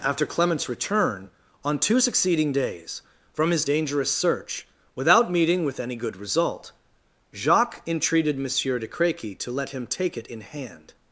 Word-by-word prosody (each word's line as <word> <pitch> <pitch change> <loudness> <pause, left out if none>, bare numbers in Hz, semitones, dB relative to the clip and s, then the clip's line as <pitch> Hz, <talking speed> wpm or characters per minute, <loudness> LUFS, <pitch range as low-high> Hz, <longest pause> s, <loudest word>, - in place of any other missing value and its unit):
"After 145 +2 0
Clement's 170 -1 0
return, 120 - -1 0.3
on 145 +1 -1
two 230 - +4
succeeding 175 - +4
days, 90 -12 -4 0.3
from 155 +2 0
his 165 -4 +3
dangerous 145 -1 0
search, - - -1 0.3
without 180 - +5
meeting 170 0 +2
with 140 -3 -4
any 125 0 -5
good 115 -5 -6
result, 100 0 -2 0.6
Jacques - - +2
entreated 160 -3 +1
Monsieur 135 -1 -1
de 110 -2 -7
Crequy 155 - -2
to 120 - -6
let 140 +1 -4
him 130 -3 -7
take 180 -4 -3
it 115 - -9
in 115 -2 -11
hand. 130 +2 -13
145 Hz, 155 wpm, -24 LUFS, 125-165 Hz, 0.6 s, without